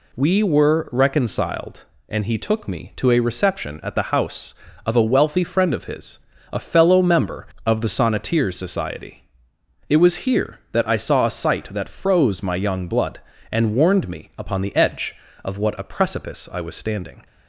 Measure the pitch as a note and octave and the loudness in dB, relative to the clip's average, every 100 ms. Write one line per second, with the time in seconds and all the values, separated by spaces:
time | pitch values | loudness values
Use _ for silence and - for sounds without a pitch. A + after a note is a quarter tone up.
0 | _ - D3 G3 G#3+ D3+ D3 D#3+ - B2 | _ 0 2 4 4 4 4 2 0 2
1 | C3+ D3 A#2+ - E2+ E2 - - - _ | 2 2 0 0 -2 -4 -8 -14 -20 _
2 | _ G#2+ G#2 A2 - G#3+ - E2 C#2+ - | _ -4 -2 -4 0 -2 -2 -8 -8 -2
3 | B2+ A#2+ A#2 - - - D2+ D2+ G2 G#2+ | 2 4 2 2 0 0 -10 -8 -6 -4
4 | - C#3+ F#2 - - - - - - A#2+ | -2 -2 0 -4 -8 -12 -20 -8 0 2
5 | A2+ C3 D3+ F#3 E3+ - F#3 G#2 - - | 4 4 4 2 0 0 0 -2 -6 -10
6 | - - _ - - - - E3+ E3 F#3 | -10 -14 _ -20 -10 -8 0 2 4 4
7 | F3+ E3+ G2 C#2 - - - A2 A2 - | 4 2 0 -6 -14 -6 -2 0 0 2
8 | A#2 G#2+ - E3 G#2+ - F2+ - D#2+ - | 2 0 -2 0 0 -2 -4 -4 -4 -8
9 | G#1 - _ _ _ _ _ _ _ D#3 | -12 -18 _ _ _ _ _ _ _ 4
10 | F3 - - A#3 - - _ A#2 A2 A2+ | 4 4 0 0 -2 -10 _ -2 0 0
11 | - C#3 A#2 - D#3+ F#2 - G2+ F#2+ - | 2 2 2 0 0 -2 -4 -8 -8 -4
12 | G3 F#3 B2+ F#2+ G2 F2+ G2+ F#2+ F2+ A#2 | 0 4 2 2 -2 -2 0 -2 -2 -2
13 | E2+ - - - - A2+ A2+ A2 E3+ G3 | -2 -6 -20 -20 -6 0 0 4 4 4
14 | G2+ E2 - - - F#2+ G2 D#3 C#3+ - | 0 -10 -12 -10 -4 -2 0 2 0 0
15 | - - - - - G2 G#2 G2+ - - | -10 -12 -20 -10 -8 -2 -4 -4 -12 -2
16 | F#3 - - - - F#2 E2 - A2 G#2 | 0 0 -6 -10 -8 -8 -6 -4 -4 -4
17 | D2 C2+ - _ | -8 -14 -20 _